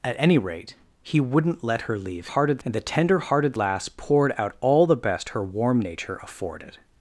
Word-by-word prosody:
At 125 -2 -3
any 160 +3 +6
rate, 90 -9 -6 0.3
he 155 - 0
wouldn't 155 +5 +1
let 115 0 -1
her 110 - -3
leave 90 -3 -9
hearted, 140 -1 0
and 120 - -5
the 110 - -1
tender 175 - +2
hearted 140 -4 0
lass 95 -3 -1
poured 145 -2 +1
out 100 - -3
all 145 +7 +6
the 165 - +5
best 120 - -3
her 105 -5 -4
warm 115 +6 0
nature 85 -6 -7
afforded. - - -11
125 Hz, 195 wpm, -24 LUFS, 105-145 Hz, 0.3 s, any